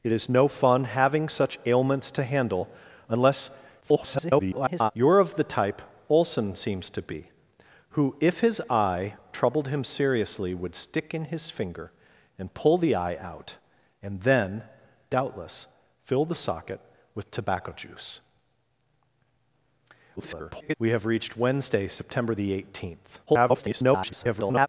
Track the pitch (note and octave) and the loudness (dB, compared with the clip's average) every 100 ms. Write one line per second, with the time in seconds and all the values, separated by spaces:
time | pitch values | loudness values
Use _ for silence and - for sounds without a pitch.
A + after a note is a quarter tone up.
0 | A#2 A2+ - B2+ C#3+ - B2+ B2+ B2+ A#2 | 0 0 4 4 4 4 6 6 2 2
1 | C3+ D3+ D#3 - C#3 - A#2+ B2 C3 C#3 | 2 2 -2 0 -2 0 2 2 4 0
2 | - - B2 C#3 A#2 F#2 F2 - - - | -2 -4 0 0 0 -2 -4 -12 -20 -20
3 | - A2+ C3 C3+ - - - _ _ D3 | -4 2 4 2 -10 -16 -20 _ _ 0
4 | - - E3+ C#3+ F#2+ - D#3+ F3+ A2 A2 | 2 -6 2 2 2 -2 -4 0 -2 4
5 | C3 G3 F3 D#3+ C#3+ - G2+ - - _ | 6 6 4 0 -2 0 -2 -4 -18 _
6 | _ D3+ E3 - G#2 F2+ A#2 F#2+ - - | _ 2 2 -2 -4 -4 -4 -6 -6 -10
7 | - D#2 - _ _ _ - - _ - | -8 -12 -12 _ _ _ -20 -20 _ 0
8 | C#3 - D#3+ - A#3 G#3 - A#2+ G2 F2+ | 0 2 0 2 0 0 0 2 2 0
9 | G2+ - _ - B2 D3 C3+ C#3+ B2 - | -4 -10 _ 0 0 0 -2 -4 -6 -2
10 | C#3 B2 G2 - F#2 F2+ F2 - - D#3+ | 0 0 -2 -4 -6 -4 -6 -8 -8 -8
11 | - D#3+ D3+ D#3+ - - F#2+ E2 E2+ _ | -6 -8 -6 -8 -8 -8 -8 -8 -16 _
12 | _ _ _ - F#2+ - D3 F3+ E3 G2 | _ _ _ -14 -12 0 2 4 4 2
13 | F2 D#2+ F2+ D#2 - - _ _ _ _ | 0 -4 -10 -14 -16 -20 _ _ _ _
14 | G2+ G2 A2 C3 F#2+ G#2+ A2 - _ _ | -10 -2 4 4 2 -4 -12 -20 _ _
15 | _ B2+ C3+ G2 D#2+ - - _ _ _ | _ -2 -2 -8 -14 -14 -18 _ _ _
16 | - C3 D#3 E3+ - E2 - F#2+ _ _ | -2 0 0 -2 -4 -6 -8 -14 _ _
17 | _ - - - G#2 F2+ - - - - | _ -12 -8 -6 -2 -2 -4 -12 -16 -16
18 | - - _ _ _ _ _ _ _ _ | -16 -16 _ _ _ _ _ _ _ _
19 | _ _ _ _ _ _ _ _ _ _ | _ _ _ _ _ _ _ _ _ _
20 | _ G2 - D#2+ D#2 - - D#3 A2+ A2+ | _ -18 -14 -12 -12 -14 -6 -2 2 2
21 | G#2 A2+ - A2 B2 C#3 - G#2 F#2+ - | 0 -2 -4 -2 0 0 0 -2 -2 -8
22 | - C3 A#2 G#2 G2+ F#2+ F#2+ - F#2 D#2+ | -6 -4 -2 -2 -2 -4 -6 -12 -12 -12
23 | _ - - C3 B2 B2+ - - B2+ C3+ | _ -20 2 4 6 2 0 2 4 4
24 | F#2 - A#2+ G#2 G2+ C3+ | 0 -2 -2 0 0 4